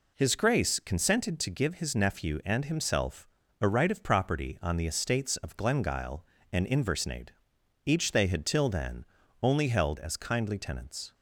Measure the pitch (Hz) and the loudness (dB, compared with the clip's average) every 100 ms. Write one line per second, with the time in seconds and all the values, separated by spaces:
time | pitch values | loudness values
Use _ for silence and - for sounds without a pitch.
0 | _ _ 135 - 220 220 - - - 170 | _ _ 0 4 4 4 2 -2 -2 0
1 | - 196 - 165 - 87 147 180 151 117 | 2 2 0 -4 -6 -2 -2 -2 -2 2
2 | 98 - 78 76 - 113 143 160 - 71 | 2 2 -4 -2 0 0 0 -4 0 0
3 | 65 - - _ _ _ 104 110 175 214 | -2 -6 -20 _ _ _ 2 2 2 -2
4 | - 104 95 82 67 - 87 85 82 - | 2 2 2 -4 -4 -6 -2 0 0 -2
5 | - 127 139 - 78 - 107 139 78 65 | 0 -2 -2 -6 -8 -2 0 2 0 -4
6 | 64 71 _ _ _ 92 92 135 104 78 | -6 -10 _ _ _ 0 2 2 2 -2
7 | 71 62 60 _ _ _ _ _ - 170 | -4 -8 -12 _ _ _ _ _ 0 0
8 | - 120 95 87 73 151 139 87 64 60 | 2 2 2 2 0 2 2 0 -4 -8
9 | - _ _ _ 120 143 147 110 73 76 | -14 _ _ _ 2 2 2 2 2 -2
10 | 82 - - 120 107 101 - 67 62 - | -6 -10 -2 -2 0 -4 -6 -8 -8 -12
11 | - _ | -14 _